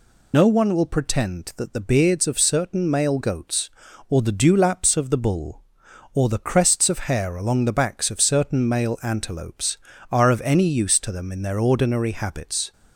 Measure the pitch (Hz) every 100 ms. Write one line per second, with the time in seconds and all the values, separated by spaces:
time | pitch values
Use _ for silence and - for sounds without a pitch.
0 | _ _ _ 139 208 220 214 170 165 156
1 | 143 - 104 90 - - 117 113 101 131
2 | 170 180 - 131 - 151 175 185 175 143
3 | 147 139 120 85 - - - - - -
4 | - 135 113 101 139 196 185 185 - -
5 | 135 131 117 90 76 - _ _ - -
6 | - 139 127 107 - 180 175 - - 175
7 | - 120 95 87 107 127 120 110 123 -
8 | - 110 - 143 143 135 120 120 117 117
9 | 117 110 - 82 80 - - - - -
10 | - 123 123 117 131 151 185 135 98 -
11 | - 90 92 95 98 101 120 127 127 120
12 | 117 104 98 78 - - - _ _